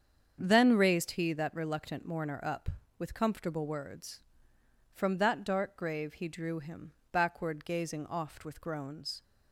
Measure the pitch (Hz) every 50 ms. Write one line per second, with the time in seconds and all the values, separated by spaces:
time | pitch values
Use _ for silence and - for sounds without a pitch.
0 | _ _ _ _ _ _ _ - 185 180 214 233 247 247 233 202 196 190 180 170
1 | - - - - 170 165 160 147 156 147 - 165 160 156 151 156 - - 170 131
2 | - - 165 160 156 147 143 - - 151 143 - _ - - - - _ _ _
3 | 170 - - - 226 220 202 - - 180 151 160 151 147 156 147 139 92 98 165
4 | - - - - _ _ _ - - - _ _ _ _ _ _ _ _ _ -
5 | 202 190 190 175 202 226 233 135 202 - 190 190 202 - _ - 180 160 156 151
6 | 151 151 - - 185 165 156 175 165 165 165 165 139 160 165 - - 160 - _
7 | _ _ - 180 170 170 - - 180 165 156 151 - - 170 170 170 156 - 151
8 | 147 - - 170 156 147 - - - 156 139 - - 170 156 151 139 135 147 165
9 | - - - - _ _ _ _ _ _